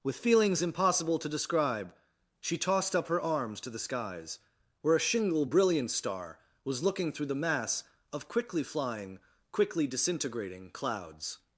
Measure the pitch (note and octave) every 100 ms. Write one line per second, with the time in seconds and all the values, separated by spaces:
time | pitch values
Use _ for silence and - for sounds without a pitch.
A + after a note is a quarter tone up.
0 | C3+ - A#3 A3+ G#3 F3 F3 D#3 F#3 -
1 | E3 D#3+ D3 D3 - E3 C#3+ A2 F#2 -
2 | _ _ _ _ - E3+ F#3 F#3+ F#3 F3+
3 | D3+ E3+ E3 D#3 A#2 G#2 B2+ A2+ - B2+
4 | G#2+ F2 D#2+ - _ _ _ _ D#3 D#3+
5 | - A#3 G#3 D#3+ C3+ D#3 F#3+ D#3+ A#2+ -
6 | A#2+ F#2+ E2+ - _ _ C#3 B2+ F3+ F#3+
7 | E3 - C#3+ C#3 E3 C#3+ A2 - - _
8 | _ D3 - A#3 A#3+ E3+ C#3 D#3 C3 A2
9 | G2 F#2+ _ _ _ - G#3 E3 C#3+ B2+
10 | - E3 C3 A#2 G2 F#2 F#2 - C3+ G#2+
11 | E2+ D#2 - - _